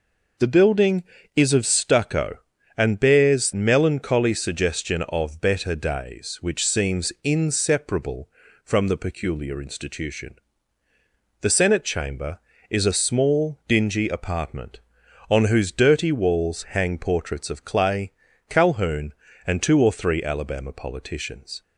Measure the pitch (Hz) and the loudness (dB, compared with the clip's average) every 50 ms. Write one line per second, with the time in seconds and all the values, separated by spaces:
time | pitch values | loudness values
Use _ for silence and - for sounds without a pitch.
0 | _ _ _ _ _ _ _ _ 120 127 123 170 190 214 214 202 202 190 190 185 | _ _ _ _ _ _ _ _ -2 4 6 6 6 6 6 4 4 2 2 0
1 | - _ - - _ _ _ 147 147 131 139 131 117 - - - - - 135 120 | -4 _ -20 -20 _ _ _ 2 4 4 4 2 2 2 0 -2 2 2 2 2
2 | 104 _ - 80 62 52 - - _ _ _ _ _ _ _ - 113 113 107 101 | 2 _ -2 -4 -2 -4 -8 -14 _ _ _ _ _ _ _ 0 2 2 2 2
3 | - 135 143 143 143 143 143 127 - - - 101 104 113 120 139 160 160 147 135 | 4 6 6 6 6 4 4 2 0 -4 -2 0 2 4 4 4 4 2 0 -2
4 | - - 127 120 120 117 107 - - 101 87 82 92 85 82 - - - 90 82 | -2 0 0 2 2 2 0 0 -4 -6 -2 0 0 0 0 -4 -4 -2 -2 -2
5 | 82 - - 82 80 76 76 80 - 98 98 92 - 92 85 76 76 80 71 67 | -2 -2 -2 -2 -2 -4 -4 -2 0 0 0 0 -2 -6 -6 -2 -2 -4 -4 -4
6 | 62 62 58 57 - - - - - 87 78 - - - - 110 101 95 92 90 | -8 -10 -14 -14 -12 -14 -12 -6 -6 -6 -4 -2 -4 -2 0 0 0 0 0 -2
7 | 85 - - _ - 143 151 160 160 156 147 - - - 151 143 - - 104 85 | -4 -6 -8 _ -4 -2 0 0 0 0 -2 -2 0 0 0 -2 0 -4 -4 -4
8 | 69 71 64 64 67 _ _ _ _ - _ _ _ - - 104 98 95 92 80 | -4 -6 -8 -10 -12 _ _ _ _ -20 _ _ _ -2 0 0 2 0 -2 -2
9 | - 92 - - - 92 82 76 71 69 69 71 69 67 - - - 71 - - | -4 -8 -8 -6 -4 -4 -4 -4 -6 -8 -8 -8 -10 -12 -12 -12 -12 -12 -10 -8
10 | 80 73 - - - - - _ _ _ _ _ _ _ _ _ _ _ _ _ | -10 -10 -10 -12 -14 -16 -18 _ _ _ _ _ _ _ _ _ _ _ _ _
11 | _ _ _ _ _ _ _ _ - 104 - - 180 196 214 180 - - - 85 | _ _ _ _ _ _ _ _ -2 0 2 2 4 4 2 0 -2 -6 -6 -6
12 | 71 69 69 67 71 73 85 - _ _ _ _ _ _ - 107 98 101 90 - | -6 -6 -8 -8 -8 -10 -10 -12 _ _ _ _ _ _ -4 0 0 0 0 0
13 | - - 123 123 135 143 147 147 156 156 147 _ _ - 117 110 110 107 98 107 | -2 0 0 2 2 2 2 2 0 -4 -6 _ _ 0 2 2 2 0 -2 -2
14 | 107 - 85 - - - 87 82 76 - - 67 58 - - - _ _ _ _ | -2 -2 -4 -6 -6 -6 -4 -4 -6 -6 -10 -14 -14 -14 -18 -20 _ _ _ _
15 | _ _ _ - - - 104 110 110 104 113 117 101 92 - - 127 139 156 151 | _ _ _ -20 -2 2 2 2 4 4 2 2 0 0 0 4 4 4 4 4
16 | - 165 151 123 95 90 87 85 85 85 82 - - - - 98 95 90 90 82 | 2 -2 -2 0 0 2 2 2 0 -2 -6 -8 -14 -6 -2 -2 0 0 -2 -4
17 | - 95 90 82 - - - - - - 78 - _ - - 107 95 95 101 98 | -2 -2 -2 -2 -2 -6 -10 -8 -8 -10 -12 -12 _ -2 0 0 2 2 0 -4
18 | 98 95 _ _ _ _ _ _ _ _ - 160 170 180 143 107 98 82 78 73 | -6 -10 _ _ _ _ _ _ _ _ 2 2 4 4 2 0 -2 -2 -2 -4
19 | 73 73 - _ _ - - _ _ - 90 87 - - 156 147 123 110 - - | -6 -8 -12 _ _ -20 -20 _ _ -2 -2 0 2 2 4 6 4 4 2 0
20 | - 90 80 82 - 73 73 73 73 67 69 67 67 67 - - - 67 64 67 | -2 -2 0 0 -2 -4 -4 -6 -6 -6 -8 -8 -8 -12 -12 -10 -12 -10 -10 -10
21 | - - - 78 - - - - - - - - _ _ _ | -10 -10 -10 -10 -10 -10 -12 -16 -16 -18 -18 -18 _ _ _